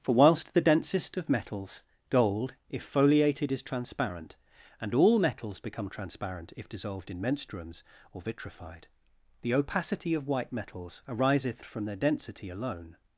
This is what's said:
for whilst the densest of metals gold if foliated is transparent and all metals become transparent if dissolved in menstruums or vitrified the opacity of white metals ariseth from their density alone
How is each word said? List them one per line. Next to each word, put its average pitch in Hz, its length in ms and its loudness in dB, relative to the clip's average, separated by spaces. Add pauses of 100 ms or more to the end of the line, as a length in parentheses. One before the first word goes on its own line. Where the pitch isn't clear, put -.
for 123 140 0
whilst 151 380 6
the 170 80 6
densest 156 540 2
of 175 140 -4
metals - 540 -4 (260)
gold 117 460 2 (140)
if - 140 -8
foliated 143 680 4
is 135 100 -2
transparent 113 720 -6 (440)
and 107 160 -2
all 208 240 6
metals 120 400 -2
become 104 300 -6
transparent 92 680 -8
if 110 100 -12
dissolved 98 440 -8
in 90 100 -6
menstruums 92 640 -6 (280)
or 90 100 -12
vitrified 85 640 -12 (540)
the 117 120 0
opacity 165 640 0
of 139 120 -4
white 131 240 -2
metals 95 560 -8
ariseth 131 580 2
from 107 200 -6
their 104 100 -4
density 104 540 -4
alone 87 480 -8 (200)